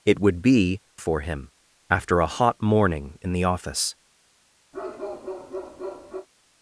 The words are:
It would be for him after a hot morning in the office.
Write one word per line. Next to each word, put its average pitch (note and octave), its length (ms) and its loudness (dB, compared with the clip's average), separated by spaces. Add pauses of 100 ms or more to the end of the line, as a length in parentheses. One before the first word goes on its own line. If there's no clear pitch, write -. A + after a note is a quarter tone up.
It G#2 140 4
would F2+ 220 2
be F#2+ 380 4 (160)
for D#2+ 260 -4
him D2 280 -8 (400)
after F2+ 300 4
a E2 80 4
hot A#2+ 340 0
morning F#2 600 2
in F#2 120 -4
the F2+ 120 0
office. F2+ 500 -4 (2750)